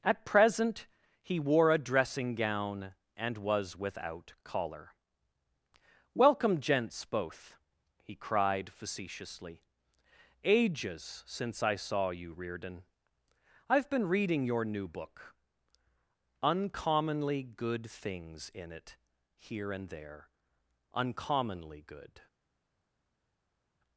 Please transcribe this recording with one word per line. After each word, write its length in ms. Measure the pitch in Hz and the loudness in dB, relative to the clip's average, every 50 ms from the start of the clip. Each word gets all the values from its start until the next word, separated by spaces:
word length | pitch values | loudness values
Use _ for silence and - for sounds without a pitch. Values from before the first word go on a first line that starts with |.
| - | 2
At 220 | 185 180 - - | 2 0 0 -4
present 600 | - - 208 214 226 - - 226 233 220 - - _ _ _ _ _ _ _ | 4 8 8 8 8 8 2 0 0 0 -6 -14 _ _ _ _ _ _ _
he 180 | _ - 185 165 | _ -4 -2 0
wore 320 | 147 139 147 160 160 160 | 2 6 6 8 8 8
a 60 | 160 | 6
dressing 560 | 160 127 123 127 135 131 - - 139 123 123 120 | 4 2 2 4 4 4 2 -2 -4 -2 -2 -2
gown 640 | 107 110 107 104 104 104 101 101 101 98 95 95 _ _ _ _ | 0 0 0 0 0 -2 -2 -4 -6 -8 -10 -12 _ _ _ _
and 220 | - 110 120 117 | -6 -6 -6 -4
was 400 | 104 98 104 104 104 98 90 - | -4 0 2 2 2 0 -2 -6
without 560 | 92 98 98 - 78 82 82 82 87 - - - _ _ | -4 -4 -4 -4 -4 -8 -6 -8 -8 -12 -18 -20 _ _
collar. 520 | - - 101 87 78 78 76 - - _ _ _ _ _ _ _ _ _ _ _ _ _ _ _ _ _ _ _ _ _ _ _ _ _ | -6 -4 -4 -4 -4 -8 -12 -16 -20 _ _ _ _ _ _ _ _ _ _ _ _ _ _ _ _ _ _ _ _ _ _ _ _ _
'Welcome, 440 | - 240 294 277 - - 220 185 147 | 8 8 8 8 6 2 2 2 2
gents 460 | 120 - 143 127 117 98 - - - | 2 2 2 2 2 -2 -8 -14 -10
both!' 540 | _ - 110 92 80 - - - - - _ _ _ _ _ _ _ _ _ | _ -2 -2 -2 -4 -8 -16 -20 -20 -20 _ _ _ _ _ _ _ _ _
he 140 | _ - 101 | _ -16 -16
cried 560 | _ - - 113 104 98 98 98 98 92 92 | _ -6 0 2 2 4 4 2 0 -4 -8
facetiously. 880 | - - 113 - - - 98 87 - - 95 - - - 92 85 82 - _ _ _ _ _ _ _ _ _ _ _ - - _ _ _ - | -14 -12 -10 -10 -8 -10 -10 -12 -12 -12 -12 -14 -14 -14 -12 -14 -14 -16 _ _ _ _ _ _ _ _ _ _ _ -20 -20 _ _ _ 2
'Ages 800 | 190 208 233 240 214 160 - - 98 85 78 - - - - - | 4 4 6 4 2 0 -2 -6 -8 -8 -10 -12 -14 -16 -16 -16
since 340 | - - - 123 117 107 - | -14 -6 -6 -6 -6 -2 0
I 140 | 117 107 104 | 0 0 0
saw 340 | 95 - - 107 101 98 92 | 0 -4 -2 0 0 0 0
you, 240 | 90 87 87 85 80 | -2 -6 -10 -12 -10
Reardon. 520 | 87 90 87 87 87 90 92 90 87 87 _ _ _ _ _ _ _ _ _ _ _ _ _ _ _ _ - | -10 -8 -8 -8 -8 -8 -10 -12 -12 -16 _ _ _ _ _ _ _ _ _ _ _ _ _ _ _ _ 2
I've 220 | 247 285 262 - | 2 2 2 2
been 180 | 277 262 214 165 | 0 0 2 2
reading 340 | 180 202 202 175 170 143 131 | 2 2 2 2 0 0 0
your 220 | 120 120 117 113 | 0 0 0 -2
new 220 | 110 104 104 98 | -2 -4 -6 -6
book. 480 | 87 78 87 80 - _ - - - _ _ _ _ _ _ _ _ _ _ _ _ _ _ _ _ _ _ _ _ _ _ | -6 -8 -10 -12 -12 _ -20 -20 -20 _ _ _ _ _ _ _ _ _ _ _ _ _ _ _ _ _ _ _ _ _ _
Uncommonly 1000 | - 143 165 185 202 196 - - - 160 156 151 156 156 151 151 147 143 147 139 131 | 0 0 2 2 -2 -4 -6 -4 0 2 2 2 2 0 -2 -2 -2 -2 -2 -4 -6
good 440 | 123 110 - 117 117 117 113 113 | -10 -10 -6 -4 -4 -2 -4 -6
things 600 | 113 - - - 104 95 87 82 82 80 76 - - | -12 -16 -10 -8 -8 -8 -6 -10 -12 -14 -14 -14 -14
in 220 | - 98 87 82 | -12 -14 -12 -12
it 260 | 82 80 _ - - _ _ _ _ _ _ _ _ | -12 -14 _ -18 -20 _ _ _ _ _ _ _ _
here 360 | _ - - 117 104 101 101 | _ -12 -8 -6 -6 -4 -4
and 180 | 98 95 98 95 | -4 -6 -6 -8
there 400 | 85 78 76 73 76 76 - _ _ _ _ _ _ _ _ _ _ _ _ _ - | -10 -12 -12 -14 -16 -18 -18 _ _ _ _ _ _ _ _ _ _ _ _ _ -4
uncommonly 880 | 120 127 127 117 - - - 147 135 123 110 95 87 82 78 78 76 | -2 -2 -2 -4 -6 -2 0 0 2 2 0 -4 -8 -10 -12 -14 -16
good. 400 | 76 - - 71 69 - _ - - _ _ _ _ _ _ _ _ _ _ _ _ _ _ _ _ _ _ _ _ _ _ _ _ _ _ _ _ _ _ _ _ _ _ | -14 -16 -16 -16 -16 -18 _ -20 -20 _ _ _ _ _ _ _ _ _ _ _ _ _ _ _ _ _ _ _ _ _ _ _ _ _ _ _ _ _ _ _ _ _ _